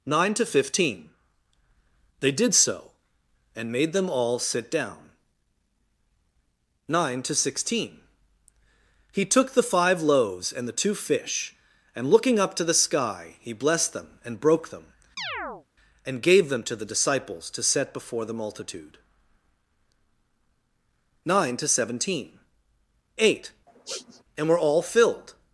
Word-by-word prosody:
Nine 170 +8 +2
to 230 +1 0
fifteen 410 - 0 1.1
They 135 0 +2
did 230 - +1
so, - - +5 0.6
and 115 +1 -8
made 150 +7 -1
them 190 -1 0
all 125 -4 -1
sit 125 0 -3
down. - - -5 1.8
Nine 145 -5 -1
to 155 - -3
sixteen 215 - -1 1.1
He 195 -1 -1
took 260 0 +3
the 245 - +4
five 185 -5 +2
loaves 135 - +1
and 120 - -7
the 115 - -10
two 205 +1 +1
fish, 455 - -3 0.4
and - - -5
looking 260 - +5
up 190 - 0
to 175 - -2
the 170 0 0
sky, 90 - +1
he 120 - -12
blessed 165 +7 +1
them, - - -14
and 115 -3 -11
broke 160 +2 +2
them, - - -17 1.2
and 130 -2 -7
gave 180 -1 +6
them 125 -5 -3
to 120 - -6
the 110 - -10
disciples 110 0 -2
to - - -8
set - - +2
before 115 -2 -8
the 115 - -9
multitude. 105 -8 -11 2.3
Nine 175 -8 +1
to 150 - -5
seventeen 145 - -1 0.8
Ate, - - +2 0.9
and 155 +1 -2
were 170 +1 +5
all 150 +2 +2
filled. 470 - +1
155 Hz, 130 wpm, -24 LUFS, 120-195 Hz, 2.3 s, gave